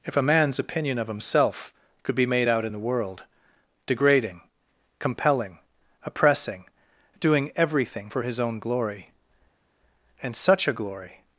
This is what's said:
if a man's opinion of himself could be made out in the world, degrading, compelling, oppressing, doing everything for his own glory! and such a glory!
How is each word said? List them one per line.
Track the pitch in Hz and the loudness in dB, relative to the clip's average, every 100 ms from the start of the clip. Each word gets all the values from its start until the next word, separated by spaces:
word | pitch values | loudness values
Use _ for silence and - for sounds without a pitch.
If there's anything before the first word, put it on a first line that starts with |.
if | - 143 | -2 0
a | |
man's | 135 160 147 131 | 2 2 2 0
opinion | - 165 151 123 | -4 -4 -4 -4
of | 113 | -4
himself | 107 - 151 123 - - _ _ _ | -2 2 4 2 0 -18 _ _ _
could | - | -4
be | 131 | 0
made | 127 123 120 | 0 2 2
out | 117 | 0
in | 110 | -2
the | 104 | -6
world, | 113 123 98 90 - _ _ _ _ _ - | -4 -4 -4 -8 -20 _ _ _ _ _ -4
degrading, | 120 143 139 110 90 _ _ _ _ _ _ | 2 4 4 2 -12 _ _ _ _ _ _
compelling, | 139 120 151 135 101 85 _ _ _ _ | -6 0 2 2 -2 -12 _ _ _ _
oppressing, | - - 151 139 - 95 90 _ _ _ _ _ | -12 4 4 4 -2 -8 -18 _ _ _ _ _
doing | 160 147 147 - | 2 2 0 0
everything | 160 151 117 107 104 | 0 2 -2 -6 -6
for | 135 | -4
his | 120 117 | -4 -2
own | 120 110 | -2 -4
glory! | 117 123 110 101 95 _ _ _ _ _ _ _ _ _ _ _ | -4 -2 -2 -6 -16 _ _ _ _ _ _ _ _ _ _ _
and | 131 113 | -6 0
such | - 190 - | 2 4 2
a | |
glory! | 113 104 95 92 - _ | -2 -6 -8 -14 -20 _